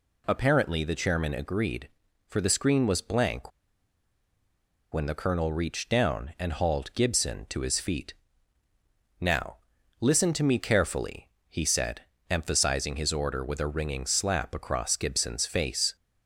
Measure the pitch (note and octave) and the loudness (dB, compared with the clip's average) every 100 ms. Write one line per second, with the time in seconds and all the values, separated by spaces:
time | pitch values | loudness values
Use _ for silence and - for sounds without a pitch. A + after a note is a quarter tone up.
0 | _ _ - G2 C3 D3 - E2 D#2 E2 | _ _ -4 0 4 4 4 0 0 0
1 | G2 E2 D#2 C2+ C#2+ F#2 G#2+ A#1+ - _ | 2 2 0 -2 -4 -2 -2 -4 -10 _
2 | _ _ _ G#2+ F#2 - C#3 C#3 A#2+ F2+ | _ _ _ -2 0 2 2 4 4 0
3 | - A2+ A#2 A#1 - _ _ _ _ _ | 0 0 2 -2 -10 _ _ _ _ _
4 | _ _ _ _ _ _ _ _ _ D#2+ | _ _ _ _ _ _ _ _ _ -2
5 | D2 D#2 F#2 F2 D#2+ D#2 E2 - - A#2 | -2 -2 0 2 2 0 -2 -4 0 2
6 | G2+ A1+ C2 - F2 C#2 E2+ D2 C2 - | 2 0 -6 -6 -6 0 0 0 -2 0
7 | A#2+ - C2+ G1+ G#1+ - C2 - - D2+ | 2 2 -2 -6 -8 -6 -2 -2 -2 -4
8 | - - _ _ _ _ _ _ _ _ | -6 -20 _ _ _ _ _ _ _ _
9 | _ _ F2+ D2 - - _ _ _ _ | _ _ 0 2 -2 -14 _ _ _ _
10 | A#2+ D#3 F3+ D#3 D3 A#2+ - G#2 E2+ C#2+ | 2 4 2 2 2 2 4 2 2 -2
11 | A1+ - _ _ _ - D#2+ - A#1+ - | -6 -10 _ _ _ -2 0 0 -2 -6
12 | _ _ _ F2 - D#2 C#2+ C#2 D2+ C#2 | _ _ _ -2 0 0 2 0 -2 -2
13 | D2+ D#2 C#2+ C2 C2 D2 D2 D2+ D2+ C2+ | -2 0 -2 -2 -4 -2 -2 -2 -2 -4
14 | C2 - G2 F2+ - D2 - C2+ - - | 0 0 2 -2 -2 -10 -2 -2 0 -2
15 | D2 C2 B1 A#1 - F2+ C#2 - - - | 0 -2 -2 -4 -2 0 0 0 -4 -4
16 | _ _ | _ _